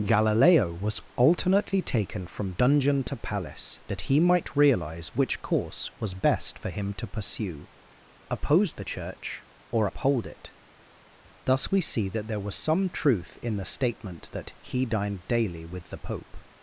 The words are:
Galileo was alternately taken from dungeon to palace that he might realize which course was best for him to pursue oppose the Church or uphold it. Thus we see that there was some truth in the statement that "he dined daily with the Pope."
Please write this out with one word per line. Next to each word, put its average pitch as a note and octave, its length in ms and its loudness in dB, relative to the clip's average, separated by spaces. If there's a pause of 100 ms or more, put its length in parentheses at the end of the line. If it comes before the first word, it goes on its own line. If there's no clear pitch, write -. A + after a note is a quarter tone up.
Galileo A2 680 4
was G2 280 -2 (140)
alternately F#3 680 2
taken G2+ 460 -2
from F#2+ 260 -4
dungeon C#3 520 4
to - 100 -2
palace - 720 -4
that G2 140 -4
he C3+ 180 2
might F3 360 2
realize F2 600 2
which C3 260 0
course - 580 -2
was G2 140 -2
best A2 440 0
for - 120 -6
him G2 260 -2
to - 120 -6
pursue F#2+ 640 -4 (600)
oppose F3+ 440 2
the G#2 120 -8
Church - 600 -8 (260)
or A2 160 2
uphold B2 420 0
it. - 260 -14 (960)
Thus C3 260 2
we G3 80 4
see G2+ 300 0
that G#2+ 180 -4
there G#2+ 120 -2
was G2 140 -2
some F3+ 360 0
truth - 520 0
in A2+ 140 -2
the G2 80 -4
statement F#2+ 680 -4
that F2+ 280 -8
"he B2+ 260 -2
dined G2+ 400 -2
daily F#2+ 400 0
with F2 240 -8
the - 80 -8
Pope." - 460 -6 (180)